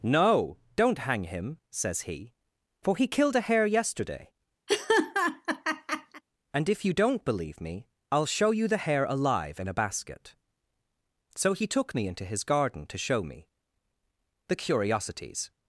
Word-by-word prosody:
"No, - - +4 0.2
don't 235 0 +3
hang 120 -8 0
him," 100 - -8
says - - -1
he; 115 +4 -11 0.5
"for 195 +1 +1
he 260 - +3
killed 285 +2 +3
a 250 - +5
hare 225 -2 +4
yesterday. 225 +2 -1 2.2
And 145 +6 0
if 210 0 +1
you 185 -3 +2
don't 225 +3 +3
believe 85 - -4
me, 85 +8 -10 0.2
I'll 150 +2 +2
show 210 +1 +4
you 220 0 +1
the 220 -2 +2
hare 145 -5 +2
alive 130 - -1
in 95 - -5
a 95 - -6
basket." 105 -3 -4 1.0
So 190 +1 +3
he 215 +3 -1
took 270 - -1
me 110 -6 -1
into 90 +1 -8
his 105 +1 -3
garden 140 - 0
to - - -10
show - - 0
me - - -14 1.0
the - - 0
curiosities. 105 -1 -2
140 Hz, 150 wpm, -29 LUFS, -, 2.2 s, a